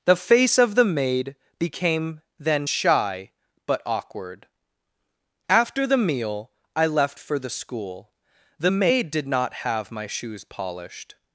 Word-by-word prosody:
The 180 - +7
face 235 +9 +5
of 240 -4 +5
the 245 - +7
maid 135 - -1 0.2
became 160 -2 -2 0.2
then 150 -1 0
shy 95 -8 +1 0.3
but - - -1
awkward. 90 -1 -7 1.0
After 240 +4 +3
the 270 0 +3
meal, 115 - -2 0.2
I 160 0 +4
left 145 -3 0
for 145 - -3
the 130 -2 -8
school. 100 -6 -8 0.5
The 180 +4 +3
maid 195 +2 +2
did 150 -2 -3
not 130 -2 -1
have 110 -3 -4
my 110 -2 -7
shoes 110 -1 -7
polished. 90 -1 -10
145 Hz, 140 wpm, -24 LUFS, 110-180 Hz, 1.0 s, The